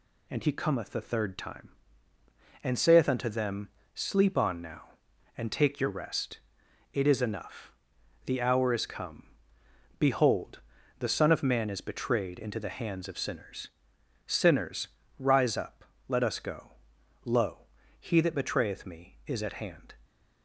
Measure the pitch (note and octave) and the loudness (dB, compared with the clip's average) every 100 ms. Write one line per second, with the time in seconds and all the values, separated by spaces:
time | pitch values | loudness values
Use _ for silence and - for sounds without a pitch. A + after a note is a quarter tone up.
0 | _ _ _ B2+ D3+ C#3+ - C3 G#2 A2+ | _ _ _ -2 -2 -2 -2 -2 -2 -8
1 | - A2+ G#2 F#2 - - - - _ - | -4 -2 -2 -6 -12 -12 -18 -20 _ -20
2 | _ _ _ _ _ - C3 B2 - E3+ | _ _ _ _ _ -8 -4 0 8 8
3 | D#3 B2 A#2+ A2 G#2 G2+ G2+ _ _ - | 8 0 -2 -2 -2 -2 -8 _ _ -10
4 | - G3 G3 E3 G#2 F2 E2+ D#2+ - _ | -2 4 4 4 0 -2 -10 -14 -18 _
5 | _ _ _ - A2+ - C#3+ - A#2 F#2 | _ _ _ -8 -6 0 0 2 -4 -2
6 | - - - - _ _ _ _ _ C#3 | -8 -8 -8 -14 _ _ _ _ _ 0
7 | C#3 B2 A#2+ G2 - - - _ _ _ | 2 2 2 -2 -8 -18 -20 _ _ _
8 | _ _ - B2+ B2 B2+ B2+ A#2 - - | _ _ -4 0 2 2 2 0 -4 -8
9 | F2 D#2 - _ _ _ _ - _ _ | -10 -10 -20 _ _ _ _ -20 _ _
10 | D3 - D3 G2 F2 - - - - _ | 0 4 4 4 -2 -16 -20 -20 -20 _
11 | A#2+ - D#3 D#3+ C3+ A#2+ G#2+ G2 - - | -4 2 4 4 2 0 -2 -6 -8 -8
12 | - A#2 F#2 F2+ A2 G#2+ G2+ - A2+ F#2+ | 0 0 0 -6 -6 -6 -6 -6 -6 -6
13 | F#2 F2 - E2 - - - _ _ _ | -8 -8 -8 -10 -12 -16 -16 _ _ _
14 | _ _ - - F3 C3+ F2 - - _ | _ _ -8 4 4 4 0 -8 -12 _
15 | _ - C3 C3+ B2 A2 E2+ _ - _ | _ -4 4 4 4 -2 -8 _ -20 _
16 | - B2+ A#2+ - - E2 - - _ _ | -4 0 0 -2 -8 -10 -14 -20 _ _
17 | _ _ A#2+ A#2+ G2 - - _ _ _ | _ _ 0 2 0 -4 -20 _ _ _
18 | - E3 D#3+ D#3 C3 C#3+ A2 F#2 F#2+ E2 | 2 2 2 -2 -2 0 0 -4 -8 -14
19 | F2 - - A#2 G#2 - G2+ E2 - - | -16 -18 -8 -4 -4 -6 -10 -12 -20 -20
20 | _ _ _ _ | _ _ _ _